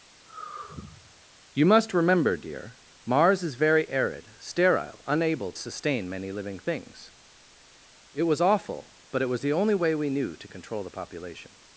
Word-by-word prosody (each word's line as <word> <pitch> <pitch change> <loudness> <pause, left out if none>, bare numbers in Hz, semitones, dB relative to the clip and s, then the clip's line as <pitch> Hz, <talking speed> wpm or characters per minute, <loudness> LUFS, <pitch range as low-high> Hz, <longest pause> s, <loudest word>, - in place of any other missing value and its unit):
You 150 +3 +4
must 220 +3 +6
remember, 175 -1 +3
dear, - - -13 0.3
Mars 170 +10 +4
is 155 -7 -5
very 155 +2 +4
arid 130 -3 -2
sterile 180 +1 +1
unable 160 +2 -1
sustain 125 -12 -4
many 95 +1 -8
living 100 -1 -8
things. - - -8 1.0
It 155 +4 -2
was 165 0 +1
awful, 205 +3 +1 0.2
but 130 -1 -1
it 130 - -1
was 125 -2 -3
the 145 +1 0
only 200 +6 +2
way 165 -4 +1
we 150 -2 -2
knew 135 0 -3
to - - -16
control - - -9
the - - -11
population." - - -13
155 Hz, 150 wpm, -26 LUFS, 130-175 Hz, 1.0 s, must